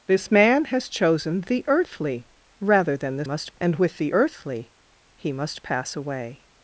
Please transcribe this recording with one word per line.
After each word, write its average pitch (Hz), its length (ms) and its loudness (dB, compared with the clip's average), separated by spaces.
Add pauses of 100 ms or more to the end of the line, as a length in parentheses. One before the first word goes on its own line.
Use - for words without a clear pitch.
This 190 240 2
man 226 340 6
has 254 240 -4
chosen 165 520 0
the 247 260 -2
earthly 151 600 -2 (320)
rather 190 380 2
than 135 200 -4
the 147 80 -4
must, 147 380 -8
and 175 160 2
with 180 220 0
the 151 140 -2
earthly 147 600 -2 (420)
he 151 180 -6
must 139 300 -8
pass 127 340 -4
away. 135 480 -8 (180)